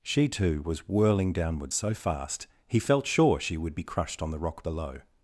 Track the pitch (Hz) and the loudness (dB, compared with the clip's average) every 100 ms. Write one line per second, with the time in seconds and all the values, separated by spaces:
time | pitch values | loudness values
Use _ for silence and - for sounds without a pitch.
0 | - 143 147 - 92 76 78 82 - 101 | 0 2 2 2 0 2 -2 -6 0 4
1 | 107 101 95 87 82 78 69 - 107 110 | 4 4 2 0 -2 -2 -4 -4 -4 -2
2 | 98 73 69 - - _ _ 117 - 139 | -2 -2 -6 -10 -12 _ _ 0 4 2
3 | - - 160 76 - 80 80 76 - - | 2 4 4 4 -2 -4 -4 -6 -4 -4
4 | 82 - 80 78 82 - 85 80 76 67 | -4 -4 -6 -4 -4 -4 -6 -6 -6 -10
5 | _ _ | _ _